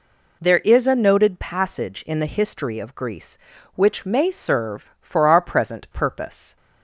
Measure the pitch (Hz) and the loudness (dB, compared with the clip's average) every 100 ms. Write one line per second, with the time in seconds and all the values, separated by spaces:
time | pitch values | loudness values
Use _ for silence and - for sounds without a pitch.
0 | _ _ _ _ 175 180 202 247 240 262 | _ _ _ _ 2 2 6 4 4 2
1 | 202 196 208 180 - 180 190 - 104 95 | 4 4 2 0 -8 -4 -4 -4 -8 -8
2 | - 156 151 - 208 - 135 110 113 - | -6 -4 -2 -2 -4 -4 -6 -6 -10 -8
3 | 123 92 - - _ - _ - 202 - | -8 -8 -10 -12 _ -20 _ 0 0 0
4 | 185 233 349 - - 135 110 104 - _ | -2 0 0 -2 -2 -2 -2 -10 -14 _
5 | _ 160 151 170 - 143 110 113 - - | _ 2 4 4 4 -2 -2 -8 -12 -4
6 | 139 - 71 - - - _ _ | -4 -4 -10 -8 -10 -12 _ _